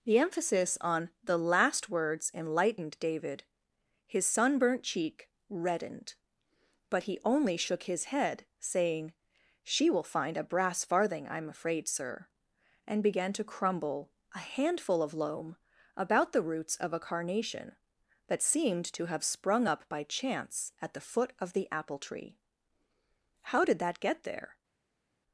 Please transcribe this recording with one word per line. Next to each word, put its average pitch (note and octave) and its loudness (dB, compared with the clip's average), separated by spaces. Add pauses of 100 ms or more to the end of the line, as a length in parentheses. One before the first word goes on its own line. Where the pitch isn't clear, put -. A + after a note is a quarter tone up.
The A3 6
emphasis A#3+ 2
on E3+ 0 (120)
the F3 2
last F3 2
words D#3+ -2
enlightened E3 0
David: D#3 -4 (640)
his F#3+ 0
sunburnt B3 4
cheek - -4 (180)
reddened, F3 -4 (720)
but F#3 2
he G3 -4
only A#3+ 4
shook E3+ -2
his F3+ -2
head, G3 -2 (120)
saying: E3 0 (500)
"She - 4
will F3 2
find D3+ -2
a D3+ -2
brass F3+ 0
farthing F3+ 2
I'm D#3+ -6
afraid, E3 -4
sir," - -6 (580)
and G#3+ 0
began F#3+ 2
to G#3+ -4
crumble D#3+ -2 (200)
a - -10
handful C4 0
of D3 -4
loam D#3 -4 (380)
about G#3+ 2
the B3+ 4
roots D#3+ -4
of E3 -2
a E3 -4
carnation F3+ -4 (500)
that - 0
seemed G3 2
to E3+ -4
have D#3+ -2
sprung A3 2
up D#3 0
by D3+ -6
chance - -4
at D#3+ -8
the C#3+ -10
foot - -2
of F3+ -6
the - -2
apple D#3 -6
tree. - -10 (1040)
"How C#4+ 2
did G#3 2
that F3 -2
get D#4+ -2
there?" - -10 (760)